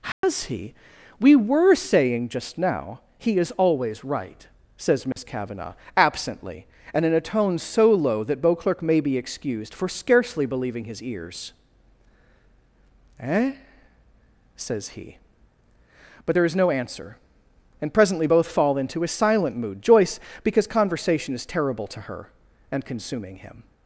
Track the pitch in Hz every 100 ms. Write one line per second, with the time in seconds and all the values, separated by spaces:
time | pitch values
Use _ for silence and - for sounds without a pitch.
0 | - - 381 - - 110 92 - - -
1 | - _ 254 294 208 285 370 339 - 180
2 | 127 120 120 123 - - 180 98 76 127
3 | _ _ 233 196 170 170 185 143 120 107
4 | 131 135 92 - - _ _ _ - 139
5 | 131 127 - 120 101 98 85 - - -
6 | 156 - - 104 95 87 - _ - -
7 | 165 160 - 214 202 170 - - 220 202
8 | 143 107 110 135 165 170 196 175 160 160
9 | 147 127 120 - 143 113 110 - 185 -
10 | - 247 240 165 131 131 127 117 113 104
11 | 117 101 85 - - _ _ _ _ _
12 | _ _ _ _ _ _ _ _ _ _
13 | _ - 127 185 262 269 - _ _ _
14 | _ _ _ _ _ - - 110 - -
15 | 87 - _ _ _ _ _ _ _ _
16 | - - - 175 170 175 180 135 120 -
17 | 80 113 _ _ _ _ _ _ 151 220
18 | 202 180 156 165 165 - 147 139 131 160
19 | 170 - 214 220 156 113 110 98 - 226
20 | 180 - - - 220 220 208 226 202 165
21 | - 160 - 123 - 180 143 110 101 -
22 | 104 87 - _ _ _ _ 135 - 123
23 | - 127 95 92 101 110 - _